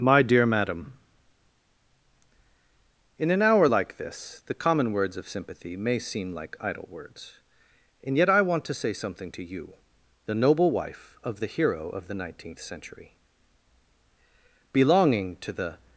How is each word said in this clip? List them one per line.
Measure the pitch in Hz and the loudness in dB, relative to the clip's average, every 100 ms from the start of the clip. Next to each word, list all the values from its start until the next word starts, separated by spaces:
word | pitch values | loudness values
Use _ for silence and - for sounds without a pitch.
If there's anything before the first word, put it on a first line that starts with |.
MY | 123 139 | 6 6
DEAR | 120 123 117 | 6 4 4
MADAM: | 110 95 85 - - _ _ _ _ _ _ _ _ _ _ _ _ _ _ _ _ _ _ _ _ _ - | 2 0 -6 -10 -20 _ _ _ _ _ _ _ _ _ _ _ _ _ _ _ _ _ _ _ _ _ -4
In | 160 | 0
an | 190 | 2
hour | 214 220 156 | 4 6 6
like | 110 92 - | 4 0 -8
this | - - - - | -12 -10 -18 -20
the | - | -10
common | - 165 160 120 | -2 0 2 2
words | 101 98 92 | 0 -2 -4
of | - | -10
sympathy | 101 85 87 87 | -10 -10 -14 -12
may | 90 110 120 | -6 -4 -4
seem | - 110 92 | -4 -8 -8
like | 85 78 - | -8 -12 -8
idle | 104 - - | -8 -8 -12
words, | 82 71 - - - _ _ _ _ _ _ | -16 -16 -20 -20 -20 _ _ _ _ _ _
and | 135 | -2
yet | 135 180 | 2 4
I | 196 | 4
want | 185 165 | 4 0
to | - | -2
say | 143 120 | -4 -4
something | 98 101 87 90 | -4 -8 -8 -12
to | 85 | -12
you, | 87 90 76 - _ _ _ _ - | -10 -10 -12 -18 _ _ _ _ -4
the | 107 | 2
noble | 131 156 175 | 4 6 4
wife | 107 78 - - _ | 2 -4 -12 -20 _
of | 123 101 | -10 -6
the | 107 | -6
hero | - 151 82 78 | -2 -2 -2 -8
of | 95 87 | -10 -10
the | |
nineteenth | 98 85 - 85 80 | -10 -10 -12 -16 -14
century. | - 87 - - - _ _ _ _ _ _ _ _ _ _ _ _ _ _ _ _ | -14 -14 -14 -20 -20 _ _ _ _ _ _ _ _ _ _ _ _ _ _ _ _
Belonging | 135 131 185 170 110 92 87 | 2 6 6 4 2 -2 -8
to | - | -10
the | 98 87 82 _ | -6 -8 -8 _